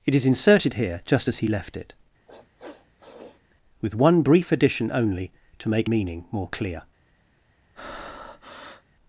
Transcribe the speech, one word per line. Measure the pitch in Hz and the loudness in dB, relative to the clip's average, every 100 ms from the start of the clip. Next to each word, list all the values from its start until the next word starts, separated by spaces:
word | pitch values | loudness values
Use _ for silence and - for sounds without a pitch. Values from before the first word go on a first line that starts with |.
| - | 2
It | |
is | 139 | 2
inserted | 131 123 - 208 143 | 2 4 6 4 4
here | 104 95 87 | -2 -6 -6
just | - 131 - | 0 0 0
as | - | -2
he | 110 | -2
left | 104 - 87 | -2 -6 -14
it, | - - _ _ _ - _ _ - - _ _ - - - _ _ _ _ _ | -14 -20 _ _ _ -20 _ _ -20 -20 _ _ -20 -20 -20 _ _ _ _ _
with | 110 107 | -8 2
one | 147 175 | 4 4
brief | 131 170 170 | 6 4 4
addition | 151 135 - 113 | 2 2 2 -4
only | 135 113 90 92 _ _ _ | 0 -2 -2 -8 _ _ _
to | 110 | -2
make | 110 110 | 0 0
meaning | 113 92 85 90 | 0 -2 -8 -8
more | 107 90 | -8 -8
clear. | - 98 80 - _ _ _ _ _ _ _ _ - - - - - - - - - - - _ _ | -6 -8 -8 -16 _ _ _ _ _ _ _ _ -20 -16 -16 -16 -18 -20 -20 -20 -20 -20 -20 _ _